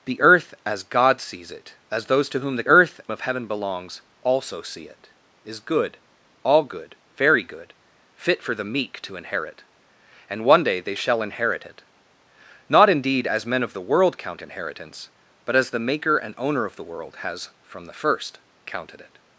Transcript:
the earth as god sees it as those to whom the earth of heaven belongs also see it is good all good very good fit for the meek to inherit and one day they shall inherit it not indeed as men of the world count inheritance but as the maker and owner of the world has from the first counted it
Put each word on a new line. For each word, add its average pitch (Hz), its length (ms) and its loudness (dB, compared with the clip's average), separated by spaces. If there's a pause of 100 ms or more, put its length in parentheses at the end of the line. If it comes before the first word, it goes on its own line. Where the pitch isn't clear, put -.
the 131 160 -4
earth 160 340 6 (100)
as 107 160 -2
god 123 400 2
sees 87 300 -14
it - 260 -18 (140)
as 113 160 -4
those 135 220 2
to 143 100 -4
whom 135 160 -4
the 117 140 -4
earth 165 440 6
of 107 100 -6
heaven 127 260 -4
belongs 98 540 -6 (200)
also 127 400 0
see 78 260 -14
it - 220 -20 (340)
is 110 160 -12
good 135 400 -2 (460)
all 147 180 6
good 85 320 -12 (220)
very 135 260 4
good 82 300 -16 (420)
fit - 260 0
for 120 140 -4
the 104 80 -6
meek 117 380 -4
to 95 160 -12
inherit 82 480 -8 (640)
and 107 160 -6
one 156 180 6
day 101 160 0
they 98 160 -6
shall 120 260 0
inherit 107 440 -4
it - 180 -20 (840)
not 180 200 8
indeed 135 380 2
as 110 180 -2
men 127 160 0
of 117 120 -4
the 98 80 -8
world 156 360 2
count 87 240 -10
inheritance 78 680 -12 (340)
but 120 120 2
as 127 140 2
the 117 100 -2
maker 151 360 0
and 110 200 -6
owner 131 280 -2
of 95 120 -8
the 85 80 -10
world 82 320 -12
has 90 320 -8 (120)
from 87 260 -16
the 82 60 -16
first - 460 -4 (260)
counted 90 360 -12
it - 180 -20 (200)